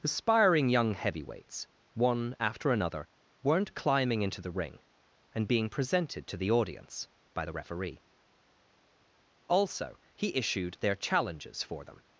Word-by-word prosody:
Aspiring 180 - +5
young 115 -4 +4
heavyweights, - - -5 0.3
one 120 +1 +1
after 115 +5 +1
another, 85 -10 0 0.4
weren't 165 +8 +2
climbing 125 -6 +2
into 95 -1 -3
the 90 - -7
ring 85 -5 -5 0.5
and 110 -1 -1
being 115 -3 +3
presented 145 +6 -1
to - - -6
the 95 +2 -1
audience 115 -5 0 0.3
by - - -3
the - - -6
referee. 90 0 -6 1.5
Also, 190 +2 +1 0.2
he 210 - -2
issued 95 -8 0
their 100 -1 +2
challenges 80 -5 -1
for - - -9
them. - - -20
115 Hz, 135 wpm, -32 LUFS, 95-140 Hz, 1.5 s, Aspiring